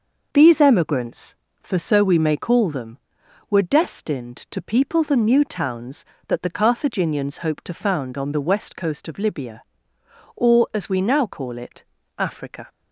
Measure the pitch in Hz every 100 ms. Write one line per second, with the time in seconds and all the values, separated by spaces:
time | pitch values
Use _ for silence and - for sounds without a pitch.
0 | _ _ _ 285 320 330 285 214 156 135
1 | 120 - - _ _ _ - 180 - 208
2 | 196 170 156 151 - 240 196 135 113 117
3 | _ _ _ _ _ 202 185 285 359 -
4 | - 135 120 127 - 190 - 233 269 330
5 | 311 269 214 269 294 - 139 120 120 139
6 | - _ - 175 175 - 214 240 277 -
7 | 170 147 139 - 160 156 - 170 208 175
8 | 131 131 139 147 143 202 - - 170 147
9 | - 147 208 175 123 110 _ _ _ _
10 | _ - - - 240 240 - 208 - 185
11 | 190 294 226 - 127 120 120 - _ _
12 | _ - 185 - 139 - 117 _ _